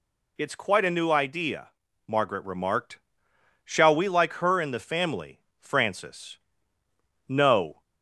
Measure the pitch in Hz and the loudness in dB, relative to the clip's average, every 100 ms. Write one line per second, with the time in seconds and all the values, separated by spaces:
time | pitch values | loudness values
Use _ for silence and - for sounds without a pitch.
0 | _ _ _ - 147 - - 202 185 175 | _ _ _ -10 -10 -10 0 2 2 0
1 | 165 151 139 160 156 82 - _ _ _ | 2 0 0 -4 -6 -6 -12 _ _ _
2 | - 107 98 98 95 90 92 113 - - | -4 -2 -2 -6 -8 -6 -2 -2 -4 -20
3 | _ _ _ _ _ _ - - 160 156 | _ _ _ _ _ _ -8 4 4 6
4 | 196 175 165 - 175 185 151 117 - 165 | 2 2 0 0 0 0 -2 -6 -6 -4
5 | 180 104 73 - _ _ - 139 113 90 | -2 -4 -8 -18 _ _ -2 0 0 -4
6 | 71 - - - _ _ _ _ _ _ | -16 -16 -20 -20 _ _ _ _ _ _
7 | _ _ - 135 143 110 80 - _ _ | _ _ -6 2 4 4 2 -10 _ _